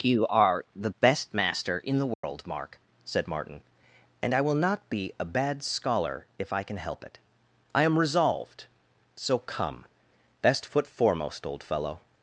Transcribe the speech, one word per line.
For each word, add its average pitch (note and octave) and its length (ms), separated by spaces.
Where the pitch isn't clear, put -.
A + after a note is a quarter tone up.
'You B2 260
are G2 360
the G#2+ 140
best B2 460
master F#2 460
in C3+ 200
the C#3 80
world, D2+ 400
Mark,' D2 320
said F2 240
Martin, D2+ 360
'and B2 100
I B2+ 60
will D3 160
not F3+ 340
be G2 300
a E2+ 60
bad C#3 360
scholar E2+ 640
if F#2+ 160
I G2 100
can G#2 140
help D#2+ 260
it, - 160
I C#3 80
am D#3+ 160
resolved! C#3+ 680
So B2+ 220
come! C#2 480
Best C3 240
foot D3 220
foremost, E2+ 580
old C#2+ 200
fellow! D2+ 340